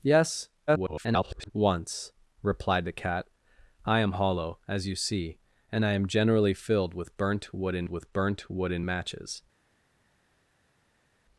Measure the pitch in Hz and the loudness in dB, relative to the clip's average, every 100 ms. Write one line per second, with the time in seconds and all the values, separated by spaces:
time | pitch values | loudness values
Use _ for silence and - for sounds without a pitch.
0 | 139 156 165 - - _ - 151 92 76 | 6 4 4 -4 -10 _ 0 0 0 -4
1 | 113 113 - - 104 107 104 87 - - | 0 0 0 -8 -6 2 4 4 -4 -10
2 | - _ _ _ 101 95 - 90 87 - | -12 _ _ _ -2 0 2 0 0 -4
3 | 92 87 - _ _ - - _ - 110 | -2 -4 -6 _ _ -20 -20 _ 0 2
4 | 104 92 98 90 82 87 - 98 95 92 | 2 2 0 0 -4 -8 -6 -4 -4 -4
5 | - 104 82 - _ _ _ 110 107 98 | -4 -4 -4 -10 _ _ _ 0 2 2
6 | 98 110 110 110 101 95 - 110 90 85 | 2 2 4 4 4 0 0 0 0 -4
7 | 85 - 98 101 - 98 92 90 85 85 | -10 -2 -2 -2 -4 -4 -2 -2 -4 -6
8 | - 101 98 98 - 92 90 87 87 90 | -4 0 0 0 -6 -4 -2 0 -2 -4
9 | - - - - _ _ _ _ _ _ | -6 -10 -12 -12 _ _ _ _ _ _
10 | _ _ _ _ _ _ _ _ _ _ | _ _ _ _ _ _ _ _ _ _
11 | _ _ _ | _ _ _